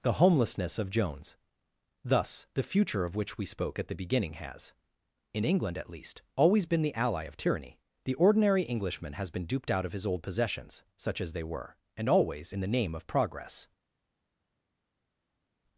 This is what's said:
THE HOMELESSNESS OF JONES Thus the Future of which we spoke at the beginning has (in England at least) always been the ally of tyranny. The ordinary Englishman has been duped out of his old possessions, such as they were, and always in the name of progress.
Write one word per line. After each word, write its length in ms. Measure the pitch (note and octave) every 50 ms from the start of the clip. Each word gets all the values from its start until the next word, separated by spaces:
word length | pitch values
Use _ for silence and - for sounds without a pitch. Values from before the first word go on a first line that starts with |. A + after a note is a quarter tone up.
| -
THE 100 | B2+ G#2
HOMELESSNESS 640 | G#2 D#3+ F#3+ F3 C#3+ F#2 - - - F2+ E2 - -
OF 100 | - F#2
JONES 460 | G2 A2+ G#2 E2 C#2+ C#2 D#2 - - _ _ _ _ _ _ _ _ _ _ _ _ _ _
Thus 440 | B2 C3 A2 - - - - - _ _
the 80 | C3+ B2+
Future 420 | - - G3 G3+ - - G2+ F2
of 100 | F2 E2+
which 220 | G#2 G2+ - -
we 80 | - G2+
spoke 320 | - - - F#2 D#2 -
at 100 | - F#2
the 60 | - F#2+
beginning 400 | E2+ F#2 F2 B2+ B2+ G2 D#2 D2+
has 400 | - D#2 C#2 B1+ - - - _ _ _ _ _ _ _ _ _ _ _ _
(in 140 | - G#2+ G#2+
England 320 | C3 F#3+ F3+ A#2 F#2 E2+
at 140 | E2 - -
least) 320 | F2 E2 E2 - - - _ _ _
always 300 | - C#3+ F3 G#3 A3 F3
been 160 | - E3+ E3
the 140 | D#3 D3+ -
ally 300 | A2+ A#2+ B2 F#2+ D#2+ D#2
of 120 | C#2 C#2
tyranny. 440 | - - F3+ B2+ D#2+ C#2 B1 - _ _ _ _ _ _
The 100 | C3 B2+
ordinary 480 | - E3+ G3+ G#3 G#3+ G#3+ G3+ G3 F#3+ F3
Englishman 500 | - B2 A2 G2+ F2+ - - E2+ D2+ D2
has 160 | G2 G2 F2
been 160 | - F#2 F2
duped 240 | E2+ B2+ C3+ - -
out 160 | A2 F#2+ F2+
of 80 | F2+ G2
his 140 | G2 F2+
old 160 | G#2 F#2 F2 -
possessions, 600 | G2+ F2 G#2 A#2+ A2 - - B2+ - - - _ _ _
such 240 | - - A2 F#2+ -
as 120 | F#2+ E2 D#2
they 100 | E2+ D#2+
were, 340 | D#2+ E2 C2 - - - _ _ _ _
and 140 | - A2 A#2+
always 420 | D3+ G3 C3+ E2+ D2 D2 D#2 -
in 120 | - G2
the 120 | F#2+ G2
name 220 | A2+ B2+ G#2+ E2 D#2+
of 140 | D#2+ - -
progress. 580 | - C#3+ A#2 F2 - C#2+ - - - - - _ _ _ _ _ _ _ _ _ _ _ _ _ _ _ _ _ _ _ _ _ _ _ _ _ _ _ _ _ _ _ _ _ _ _ _ _ _ _ _ _ _